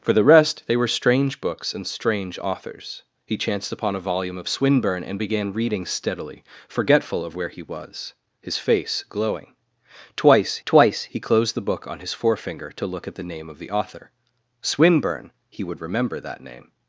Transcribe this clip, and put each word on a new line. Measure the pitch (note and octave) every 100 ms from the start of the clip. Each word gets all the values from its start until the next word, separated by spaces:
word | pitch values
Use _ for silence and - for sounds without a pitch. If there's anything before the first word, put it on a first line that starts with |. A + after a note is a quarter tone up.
For | -
the | G#2+
rest, | A2 D#3+ D3+ -
they | -
were | A#2+ A#2+
strange | - B2+ C3 C#3 -
books | F2+ E2 -
and | G#2+
strange | F#2 - A#2 G#2+ F#2 F2+
authors. | F#2+ F#2 - - - - _ _ _
He | G#2+
chanced | - G2+ -
upon | - G#2+
a | G2 F2+
volume | F#2 F#2 F2+
of | F2
Swinburne | - C3+ C3+ G#2 F2+
and | - G2
began | G#2+ G#2+ G2+
reading | G2+ A#2 G2+
steadily, | F2+ - - F2 D2+ - _ - -
forgetful | - G#2 C#3 - F#2
of | E2
where | F2 E2+
he | -
was, | D#2+ D#2+ D#2+ - - _ _ _
his | - -
face | - G#2+ D#2+ - -
glowing. | G2+ A2 F2 - _ _ _ _ - - -
Twice | D3+ A#2 F#2 -
twice | - D#3 A#2 - -
he | A#2
closed | - A2+ A2+
the | -
book | G2+ F2+ -
on | E2
his | -
forefinger | - A#2 G#2+ - D#2 D2+
to | -
look | G2 F2+ -
at |
the | -
name | F2+ E2 D#2+
of | D#2
the | E2
author. | G#2 - - - _ _ _ _ _
Swinburne! | - - E3 E3 G2 C#2+ A1+ _ _
he | -
would | F2 E2+
remember | E2 G#2+ B2 D#2
that | C#2+ -
name. | C2 A#1+ - _